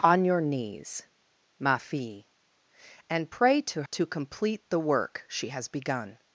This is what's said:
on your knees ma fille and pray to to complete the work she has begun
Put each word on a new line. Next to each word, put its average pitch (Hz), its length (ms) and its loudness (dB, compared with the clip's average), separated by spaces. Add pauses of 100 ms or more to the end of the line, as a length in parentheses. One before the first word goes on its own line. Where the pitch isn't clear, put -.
on 180 220 6
your 180 160 2
knees 120 640 -4 (540)
ma 135 180 2
fille 113 460 -8 (840)
and 165 220 -2
pray 269 340 4
to 151 280 -6
to 170 160 0
complete 208 640 -4
the 170 80 2
work 143 500 0
she - 200 -6
has 131 180 -8
begun 131 520 -6 (160)